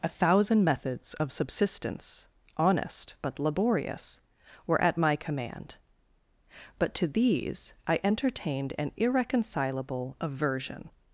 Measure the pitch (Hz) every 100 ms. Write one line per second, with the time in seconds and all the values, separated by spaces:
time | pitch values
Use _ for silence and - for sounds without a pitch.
0 | 165 - 165 196 208 220 175 131 135 127
1 | - - 147 - 135 - 202 - 113 -
2 | - - - _ _ - 165 175 - -
3 | - - 139 - 147 151 226 185 - -
4 | - - _ _ - - - 165 175 165
5 | 160 147 - 143 120 - - - _ _
6 | _ _ _ _ _ - - - 170 -
7 | 165 214 247 160 - - - - - 165
8 | 196 220 269 - 160 135 135 - 147 -
9 | 240 262 247 240 220 156 135 135 131 127
10 | 127 - 156 135 151 131 131 - - _
11 | _